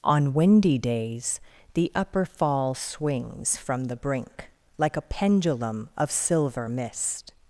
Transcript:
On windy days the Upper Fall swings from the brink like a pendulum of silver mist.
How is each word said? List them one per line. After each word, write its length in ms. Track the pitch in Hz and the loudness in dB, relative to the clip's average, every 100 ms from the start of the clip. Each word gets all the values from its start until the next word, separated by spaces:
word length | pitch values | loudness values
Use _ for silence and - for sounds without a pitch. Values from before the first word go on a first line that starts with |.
On 300 | - 147 143 | 4 4 4
windy 460 | 139 175 214 196 131 | 4 6 8 6 2
days 600 | 120 117 113 117 - - - - - | 0 -2 -4 -6 -6 -8 -10 -20 -6
the 160 | - 175 | -2 0
Upper 320 | - 196 196 | -2 -2 -2
Fall 540 | 180 - 151 139 131 131 | -2 0 0 2 0 -2
swings 800 | - - 151 135 113 - - - | -8 -4 -2 -2 -6 -8 -6 -6
from 300 | - 127 131 | -4 -4 -4
the 80 | 123 | -4
brink 560 | 139 131 - - - _ _ - | -4 -4 -6 -16 -20 _ _ -2
like 180 | 156 - | -2 -2
a 60 | |
pendulum 880 | - - 196 202 170 123 113 110 110 - | -8 -2 2 4 2 0 -4 -6 -10 -4
of 140 | 147 | -2
silver 580 | - - 165 143 123 117 | -2 0 2 2 -2 -6
mist. 640 | 123 117 - - - - _ | -4 -6 -6 -6 -6 -12 _